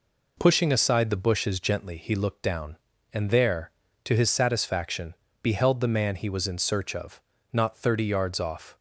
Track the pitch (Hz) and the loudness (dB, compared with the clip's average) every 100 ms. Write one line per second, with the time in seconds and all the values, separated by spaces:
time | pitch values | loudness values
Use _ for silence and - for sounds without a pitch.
0 | _ _ _ _ 175 - 165 131 - 120 | _ _ _ _ 4 4 2 2 2 2
1 | 110 104 113 110 110 92 - 101 98 82 | 2 2 2 2 0 -2 0 -2 -2 -12
2 | - 101 101 _ 104 85 76 80 _ _ | -4 0 0 _ -4 -4 -8 -14 _ _
3 | _ 107 104 120 120 85 82 _ _ _ | _ -4 2 4 4 0 -6 _ _ _
4 | - 113 120 - 123 120 - 92 85 - | 0 2 2 2 0 0 -2 -4 -4 -8
5 | 82 - _ _ 117 101 127 127 120 110 | -8 -14 _ _ -2 2 2 2 0 0
6 | 104 95 104 95 95 87 - 104 - 87 | 0 -2 -4 -4 -4 -4 -2 -2 -2 -8
7 | 82 - _ _ _ 117 110 - 123 110 | -10 -18 _ _ _ -2 -2 0 0 0
8 | 110 98 95 92 85 80 - - | 0 0 0 -2 -4 -6 -14 -20